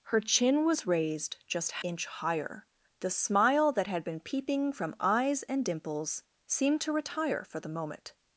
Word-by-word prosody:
Her 225 Hz, -, +3 dB
chin 250 Hz, +7 st, +5 dB
was 320 Hz, -, +2 dB
raised 160 Hz, -3 st, 0 dB
just 170 Hz, +1 st, -2 dB
inch 175 Hz, -2 st, -3 dB
higher; 160 Hz, -1 st, -4 dB, 0.3 s
the 185 Hz, -, -2 dB
smile 250 Hz, +11 st, +5 dB
that 195 Hz, -7 st, 0 dB
had 175 Hz, -5 st, -3 dB
been 160 Hz, -2 st, -6 dB
peeping 280 Hz, -, -2 dB
from 165 Hz, -, -5 dB
eyes 250 Hz, +8 st, +3 dB
and 265 Hz, -2 st, -2 dB
dimples 155 Hz, -4 st, -4 dB, 0.2 s
seemed 290 Hz, +2 st, +2 dB
to 310 Hz, -, -1 dB
retire 310 Hz, 0 st, -2 dB
for 160 Hz, -, -9 dB
the -, -, -10 dB
moment. 155 Hz, -1 st, -8 dB
205 Hz, 165 wpm, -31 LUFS, -, 0.3 s, chin